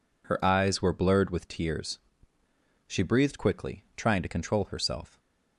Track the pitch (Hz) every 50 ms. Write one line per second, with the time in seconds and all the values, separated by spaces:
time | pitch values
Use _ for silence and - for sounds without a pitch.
0 | _ _ _ _ _ - - - - 92 95 95 95 98 92 - - 90 80 -
1 | 90 92 95 98 95 87 90 85 - _ - - 85 80 76 - - - - _
2 | _ _ _ _ - _ _ _ _ _ _ _ _ _ _ _ _ _ - -
3 | 92 - 113 127 143 143 - - - 107 87 - - - - - _ _ _ -
4 | - 113 107 92 78 78 - 90 82 - 110 107 92 - - - - - 64 60
5 | - - _ _ _ _ _ _ _ _ _